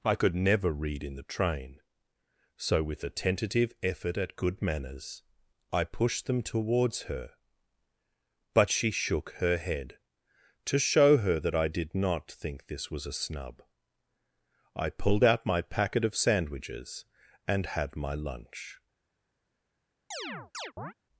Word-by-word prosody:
I - - +3
could - - +2
never 95 0 +3
read 75 -1 -5
in 70 -1 -8
the 70 - -12
train, 75 -7 -3 0.8
so, 80 - +2
with 75 0 -7
a - - -4
tentative 110 +5 +1
effort 90 -1 -2
at 95 -2 -3
good 90 +1 -2
manners, 70 -3 -5 0.5
I - - +3
pushed 120 +1 -1
them 125 -1 +1
towards 115 +2 +1
her, 65 - -7 1.2
but - - +7
she 115 - +3
shook - - -1
her 90 0 +2
head; 70 -5 -5 0.7
to 140 - +2
show 145 +1 +8
her 95 - +2
that 75 - -1
I 80 -1 +3
did 80 +1 -4
not 95 -5 -1
think 70 -4 -9
this - - -7
was - - -6
a - - -7
snub 65 -6 -6 1.1
I - - -2
pulled 105 +3 +1
out 115 -1 +7
my 85 -1 +1
packet 105 +5 0
of 110 - 0
sandwiches 75 - 0 0.4
and 100 -1 +1
had - - -4
my 70 -1 -4
lunch. 75 -4 -9
90 Hz, 135 wpm, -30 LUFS, 75-110 Hz, 1.2 s, show